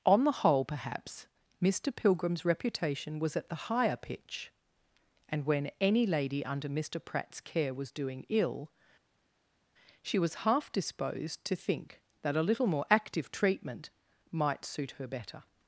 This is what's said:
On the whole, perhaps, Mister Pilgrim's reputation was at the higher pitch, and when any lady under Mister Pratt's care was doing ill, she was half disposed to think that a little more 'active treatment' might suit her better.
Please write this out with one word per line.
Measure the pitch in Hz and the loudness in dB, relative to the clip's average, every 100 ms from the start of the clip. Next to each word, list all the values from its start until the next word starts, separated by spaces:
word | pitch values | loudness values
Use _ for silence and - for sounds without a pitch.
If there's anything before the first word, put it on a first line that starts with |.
On | - 208 | 6 6
the | 277 | 6
whole, | - 180 135 | 4 4 4
perhaps, | 131 143 - - - - - _ _ _ | 2 -4 -4 -8 -10 -16 -18 _ _ _
Mister | 180 - - | 0 2 -4
Pilgrim's | - 208 175 175 170 | 2 2 4 0 0
reputation | 175 170 165 - 156 143 - 156 | 0 0 0 -2 -2 -2 -4 -2
was | 156 160 | 0 -2
at | - | -4
the | 160 - | -8 -2
higher | 233 233 | 2 2
pitch, | 123 - - - - - _ _ _ _ _ _ _ - | 0 -6 -10 -8 -12 -12 _ _ _ _ _ _ _ -6
and | 151 | -2
when | 139 147 143 - | 2 2 0 0
any | 196 220 226 | 4 4 4
lady | 160 139 139 | 2 0 -2
under | 127 139 143 | -2 -4 -2
Mister | 143 151 165 | -4 -4 -8
Pratt's | - 147 - - | -4 -4 -4 -14
care | - 170 139 | -4 -2 -2
was | 131 139 | -4 -6
doing | - 135 131 - | -4 -4 -6 -2
ill, | 220 151 123 151 _ _ _ _ _ _ _ _ _ _ _ - _ | 0 2 -2 -10 _ _ _ _ _ _ _ _ _ _ _ -20 _
she | - 196 | 0 2
was | 170 - 220 | 2 2 2
half | 262 - | 2 0
disposed | 208 - - 135 - 160 - | -4 -4 -4 -4 -4 -6 -8
to | - 180 | -6 -4
think | - 147 - - _ _ | 0 -2 -4 -20 _ _
that | 147 147 | 0 2
a | 170 | 2
little | 226 240 | 2 2
more | 151 - | 2 4
'active | 214 - - - | 2 2 -6 -6
treatment' | - 196 190 147 123 - _ _ _ _ | 0 0 0 -6 -10 -12 _ _ _ _
might | 165 147 139 | 0 0 0
suit | - - 135 | -8 -6 -6
her | - 123 | -8 -8
better. | 123 110 - - _ | -8 -10 -16 -18 _